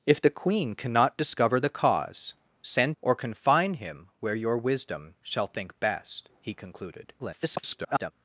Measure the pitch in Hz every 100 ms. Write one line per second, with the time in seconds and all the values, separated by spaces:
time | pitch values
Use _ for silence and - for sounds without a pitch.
0 | - 147 147 - 180 214 135 101 123 117
1 | 131 - 151 - 117 127 135 - 139 87
2 | - - - - _ _ - - 131 160
3 | 123 120 120 107 - 151 190 160 92 71
4 | 92 _ 107 110 113 120 120 135 - 80
5 | 78 _ - 123 101 - 92 - 107 98
6 | - - _ _ - - 95 - 92 -
7 | 87 _ 117 80 160 - - - 82 -
8 | 87 _